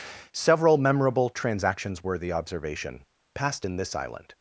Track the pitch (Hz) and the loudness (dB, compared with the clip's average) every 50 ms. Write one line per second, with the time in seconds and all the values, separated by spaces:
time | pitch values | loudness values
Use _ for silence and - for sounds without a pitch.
0 | - - - - - - - - - 165 160 160 165 160 156 143 135 135 139 139 | -16 -18 -18 -18 -20 -12 -10 0 4 4 4 6 6 6 6 6 4 4 4 4
1 | 135 131 117 131 127 120 _ - - 120 110 98 95 95 92 - - 101 95 85 | 4 2 4 2 0 0 _ -2 -2 -2 0 2 0 0 0 -2 -6 -8 -8 -6
2 | - 92 92 82 85 87 85 82 80 - 92 82 73 78 76 71 - 69 62 62 | -4 -4 -4 -4 -4 -2 -4 -4 -4 -4 -8 -6 -6 -6 -8 -6 -8 -10 -12 -14
3 | - _ _ _ _ _ _ - 135 143 135 - - 95 90 90 95 - - 76 | -20 _ _ _ _ _ _ -4 -4 -4 -4 -4 -6 -6 -4 -4 -6 -4 -6 -6
4 | 67 60 57 50 - - - _ | -6 -8 -10 -14 -18 -20 -20 _